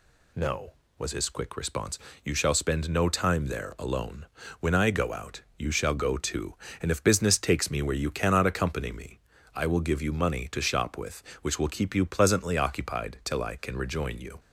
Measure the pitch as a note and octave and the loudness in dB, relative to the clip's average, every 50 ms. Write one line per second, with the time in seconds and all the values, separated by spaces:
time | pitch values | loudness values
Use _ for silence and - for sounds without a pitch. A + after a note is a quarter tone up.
0 | _ _ _ _ _ _ _ - E2 C#2+ B1 G#1 - - _ _ _ _ _ _ | _ _ _ _ _ _ _ -2 -2 -2 -2 -4 -8 -14 _ _ _ _ _ _
1 | C2+ C2+ - B1 B1 - - - B1+ - - - - - - C2 G#1 - - - | -8 -6 -4 -4 -4 -4 -4 -6 -8 -6 -8 -8 -8 -4 -4 -4 -6 -6 -10 -12
2 | - - - - _ D2 D2 - - D2+ D2 - - - D#2+ D#2+ D#2 E2 E2 E2+ | -14 -20 -20 -10 _ -4 -2 2 4 4 4 4 2 2 0 0 0 0 2 4
3 | E2+ F2 - - - F#2 F2 D#2+ D2 C2+ A#1+ A1 G1+ G1+ - - - B1+ C2 B1+ | 4 4 2 2 2 2 2 2 0 -2 -4 -6 -8 -10 -10 -8 -4 -2 -2 -2
4 | A#1 G#1 G1+ C#2 D2+ - _ - - - - _ - E2 F2 F#2 G2+ A2 G#2 - | -2 -6 -8 -12 -14 -16 _ -20 -18 -18 -10 _ 0 2 4 4 4 4 2 2
5 | B1 A#1+ G#1+ G#1 G1+ - - - - _ _ _ - D2+ D#2 - - D2+ D2+ C#2+ | -2 -2 -4 -8 -10 -12 -16 -18 -20 _ _ _ -4 -2 0 0 0 0 0 2
6 | C#2 C2 C2 C2 - - - B1+ G1+ G1+ - _ - - - - - E2+ D#2+ - | 0 0 0 0 -4 -4 -4 -4 -6 -6 -12 _ -18 -18 -10 -4 0 0 0 4
7 | _ - G#2+ G2+ A2 G#2 - - - - F#2 E2 - - D2 C#2+ C#2+ C#2 C2+ C#2+ | _ 6 6 6 6 4 4 4 4 4 4 4 4 -2 0 0 0 0 0 0
8 | C#2+ D2 - - - G2 G2 F#2+ F#2 F#2+ F2+ - F#2+ F2 D#2 - C2 A#1+ A1 G#1+ | 0 -2 -2 0 2 4 6 6 4 4 2 2 -2 0 0 -4 -6 -6 -8 -8
9 | A1+ - - _ _ _ _ _ _ - _ - D#2 E2 E2+ F2 D#2+ D#2+ D2+ D2 | -12 -14 -18 _ _ _ _ _ _ -14 _ -2 0 2 2 2 2 2 0 0
10 | D#2 D2+ D2+ D#2 E2+ F2 D2+ B1 A#1+ - - D2 - - - C2 A#1+ A#1+ - - | 0 -2 0 0 0 0 0 -2 -6 -6 -6 -4 -2 0 0 0 -2 -2 -6 -10
11 | G#1 - - - _ - - - - D2+ - - D#2+ D#2+ - - G#2 G2 - G2 | -10 -10 -12 -16 _ -20 -20 -6 -4 -4 0 0 0 -2 2 0 -2 2 4 2
12 | F#2 F2 - - G2+ F#2+ G#2 F#2+ - E2+ F2+ D#2 C#2 C2+ - - C#2+ - C#2+ A#1+ | 2 2 4 4 6 6 6 2 0 0 0 0 0 0 -2 -6 -6 -4 -6 -6
13 | A1 G#1 G#1+ - - - D2 C2 A#1 A1+ A1 - - - A#1+ C2 C2 B1+ E2 D#2+ | -6 -6 -12 -10 -6 -4 -2 -2 -2 -4 -8 -10 -10 -8 -6 -6 -6 -4 -2 -4
14 | C#2+ C2 A#1 A#1+ B1+ - - - _ _ | -4 -4 -6 -8 -12 -14 -14 -16 _ _